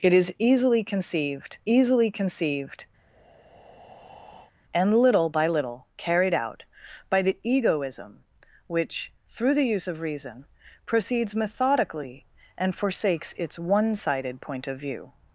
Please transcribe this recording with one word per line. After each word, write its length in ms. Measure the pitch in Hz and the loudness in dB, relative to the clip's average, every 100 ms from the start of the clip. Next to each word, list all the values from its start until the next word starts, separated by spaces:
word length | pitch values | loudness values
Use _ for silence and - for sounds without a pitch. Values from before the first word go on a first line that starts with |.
It 120 | 185 | 6
is 180 | 185 180 - | 6 4 2
easily 440 | 233 262 254 233 | 4 4 4 2
conceived 760 | 208 196 - 170 143 139 - - - | 0 -2 -2 -2 -2 -6 -12 -10 2
easily 440 | 240 247 254 226 | 4 6 4 2
conceived, 760 | 208 190 - 156 143 135 - - _ _ _ _ - - - - - - - - - - - - _ _ | 0 -4 -2 -2 -2 -6 -14 -20 _ _ _ _ -20 -20 -20 -20 -20 -20 -20 -20 -20 -20 -20 -20 _ _
and 240 | 170 196 220 | 0 4 6
little 320 | 254 208 165 | 6 4 2
by 160 | 156 160 | 2 2
little 400 | 160 127 123 _ - | 2 -2 -8 _ -10
carried 380 | 170 170 185 | 0 2 2
out 300 | 160 117 - - - - - - | 0 -2 -10 -20 -20 -20 -20 -2
by 140 | 190 | 0
the 160 | 185 - | 0 -2
egoism, 800 | 226 262 220 156 135 - 104 - _ _ - _ _ | 0 2 2 0 -4 -8 -14 -20 _ _ -20 _ _
which, 440 | 170 165 - - _ _ | -4 -4 -6 -10 _ _
through 280 | - 247 | -2 0
the 100 | 294 | 2
use 240 | 254 202 180 | 0 -2 -4
of 120 | 160 | -6
reason, 440 | 160 147 131 113 143 _ - - | -6 -6 -10 -16 -20 _ -20 -20
proceeds 500 | - 226 - 247 220 | -2 -2 0 -2 -2
methodically 920 | 214 214 - 262 277 202 156 135 131 _ _ _ - | -4 -4 -2 0 2 0 -6 -12 -14 _ _ _ -4
and 160 | 190 | -4
forsakes 580 | 180 202 - 202 165 - - | -2 -2 0 0 0 -4 -6
its 200 | 165 - | -8 -6
one 360 | 170 202 220 | 0 0 0
sided 480 | 208 - 135 131 131 | -2 -2 -2 -4 -10
point 240 | - 135 139 | -10 -8 -8
of 120 | 135 | -8
view. 340 | 143 107 104 _ _ | -8 -8 -12 _ _